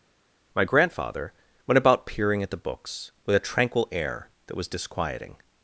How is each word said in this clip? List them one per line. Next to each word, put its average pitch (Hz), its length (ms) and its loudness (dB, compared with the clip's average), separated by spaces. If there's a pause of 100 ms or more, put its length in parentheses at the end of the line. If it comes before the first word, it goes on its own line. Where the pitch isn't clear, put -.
(540)
My 101 100 2
grandfather 78 680 0 (360)
went 127 100 6
about 131 300 6
peering 104 340 0
at 98 80 -6
the 95 60 -6
books, - 560 -10 (120)
with 101 120 2
a 98 40 6
tranquil 120 520 0
air 69 380 -6 (180)
that - 80 -10
was 92 100 -6
disquieting. 76 680 -6 (280)